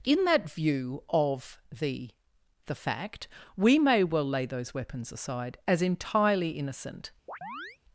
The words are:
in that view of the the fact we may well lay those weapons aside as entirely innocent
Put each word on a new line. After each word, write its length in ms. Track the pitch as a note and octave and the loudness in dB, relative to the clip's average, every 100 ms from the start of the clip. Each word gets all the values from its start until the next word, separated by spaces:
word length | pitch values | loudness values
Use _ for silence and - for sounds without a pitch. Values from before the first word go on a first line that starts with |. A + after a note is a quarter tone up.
in 220 | - D#4+ | 4 4
that 240 | F#4 D#4 D#3 | 4 2 0
view 540 | - D#3 C#3 B2+ C#3+ - | -2 0 0 -2 -8 0
of 500 | E3 D3 C3+ - - _ | 2 2 0 -8 -20 _
the 400 | A#2 D3+ B2+ B2 _ _ _ _ _ - | -6 -4 -4 -10 _ _ _ _ _ -8
the 100 | D3 | -4
fact 520 | - A2+ G3 - - - - - | -2 -4 -6 -12 -16 -18 -16 2
we 220 | G#3+ D4 | 6 6
may 240 | C#4+ A#3 | 6 4
well 240 | F3+ D#3+ C#3 | 4 2 0
lay 180 | C3+ B2+ | -2 -2
those 300 | C3 A#2+ C3+ | -6 -6 -8
weapons 360 | A#2+ B2+ A2+ | -8 -8 -10
aside 460 | A#2 - B2 B2 - - | -10 -8 -6 -8 -6 0
as 160 | F3 | 2
entirely 720 | F3+ F3 - G#3+ G#3 G3 E3 | 2 -2 0 2 2 2 -2
innocent 600 | D3 C#3 - C3 - - - - - G5 C6+ C6+ - _ | -4 -6 -6 -12 -12 -16 -18 -16 -12 -10 -10 -12 -18 _